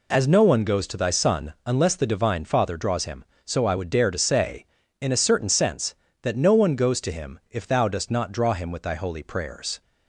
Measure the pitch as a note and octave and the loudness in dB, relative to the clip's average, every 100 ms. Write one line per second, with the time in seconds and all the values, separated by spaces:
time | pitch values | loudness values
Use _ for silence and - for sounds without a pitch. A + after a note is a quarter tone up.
0 | _ C3+ C3+ F#3 A3 A#2+ G#2 G2+ F2+ F#2+ | _ 0 4 6 6 4 2 0 -2 -2
1 | F2+ - C3+ E2 C#2+ - - B2+ F3 - | -2 0 0 0 -6 -10 -4 0 0 0
2 | A#2 G2+ A2 F2 D#2 C3+ G2 E2 G#2 F2+ | -2 0 0 0 0 0 0 -2 -2 -2
3 | - C2+ - _ - C3+ A2 F#2 F2+ A#2+ | -4 -10 -18 _ -6 -2 0 0 0 2
4 | A2+ F2 - C3 C2+ B1 _ _ _ _ | 2 0 0 0 0 -6 _ _ _ _
5 | C3+ B2 - A3 G#2 - C3 D2 - - | -4 -2 2 0 0 0 0 -2 -10 -10
6 | _ _ B2+ A2+ E3+ A3 G3 B2+ B2 A#2+ | _ _ -6 2 4 6 4 2 0 0
7 | - E2 C#2+ C2+ _ A#2 - B2+ A2 F#2+ | -4 -8 -12 -16 _ -12 -2 0 0 -2
8 | - A#2+ G2+ G2+ A#2 F#2 F2 E2+ E2+ D#2+ | -2 -4 -2 -2 0 0 -4 -6 -6 -4
9 | F#2 D#2+ - F#2+ D2 - - - _ _ | -4 -6 -6 -6 -6 -8 -10 -10 _ _